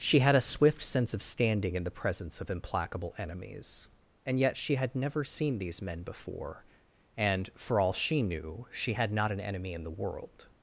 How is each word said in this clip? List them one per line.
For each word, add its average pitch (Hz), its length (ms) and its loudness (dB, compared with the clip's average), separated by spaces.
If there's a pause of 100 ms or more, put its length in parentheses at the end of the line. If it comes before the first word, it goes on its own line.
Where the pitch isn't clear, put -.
She - 140 4
had 135 160 6
a 135 80 6
swift - 400 6
sense - 320 2
of 101 80 0
standing 104 540 4
in 90 80 0
the 87 80 -4
presence - 500 -4
of 92 80 -8
implacable 87 680 -4
enemies, 98 680 -6 (380)
and 131 140 0
yet 131 180 2
she - 160 0
had 131 220 0
never 143 280 -2
seen 139 360 0
these 87 200 -2
men 85 220 -6
before, - 640 -10 (500)
and, 98 400 0
for - 240 0
all 95 140 4
she 151 300 0
knew, 80 480 -4
she - 220 -4
had 110 200 0
not 107 220 0
an 98 80 -4
enemy 92 320 -6
in 85 100 -8
the 82 80 -6
world. - 560 -8 (160)